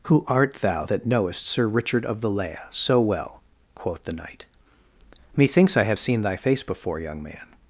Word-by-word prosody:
"Who 155 Hz, -2 st, +3 dB
art 135 Hz, +1 st, +2 dB
thou 95 Hz, -5 st, -2 dB
that -, -, -4 dB
knowest -, -, 0 dB
Sir 120 Hz, -3 st, +1 dB
Richard 120 Hz, +2 st, -1 dB
of 115 Hz, -1 st, -5 dB
the 110 Hz, -, -1 dB
Lea 95 Hz, -5 st, -4 dB
so 125 Hz, -2 st, +3 dB
well?" 105 Hz, -4 st, -3 dB, 0.3 s
quoth -, -, -8 dB
the -, -, -8 dB
Knight. 80 Hz, 0 st, -14 dB, 0.9 s
"Methinks 180 Hz, +7 st, +5 dB
I -, -, +5 dB
have 105 Hz, -2 st, +1 dB
seen 120 Hz, 0 st, +3 dB
thy 100 Hz, -2 st, -2 dB
face 130 Hz, +7 st, 0 dB
before, 80 Hz, -, -7 dB
young 75 Hz, -2 st, -10 dB
man." 75 Hz, -1 st, -15 dB
110 Hz, 185 wpm, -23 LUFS, 95-130 Hz, 0.9 s, Methinks